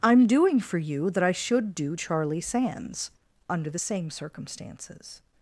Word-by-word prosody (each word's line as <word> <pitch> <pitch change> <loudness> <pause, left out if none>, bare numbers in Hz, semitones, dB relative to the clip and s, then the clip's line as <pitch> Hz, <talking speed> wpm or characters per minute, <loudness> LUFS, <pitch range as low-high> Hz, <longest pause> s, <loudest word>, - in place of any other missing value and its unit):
"I'm 240 +2 +9
doing 280 - +5
for 195 -4 -4
you 155 +3 -2
that 190 -1 +1
I 180 - +5
should 215 +2 0
do 150 0 -4
Charlie 160 -2 -2
Sands 240 +8 -3 0.4
under 165 -4 -3
the 175 +3 -5
same 180 -3 -3
circumstances." 145 - -13
180 Hz, 155 wpm, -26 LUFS, 160-230 Hz, 0.4 s, I'm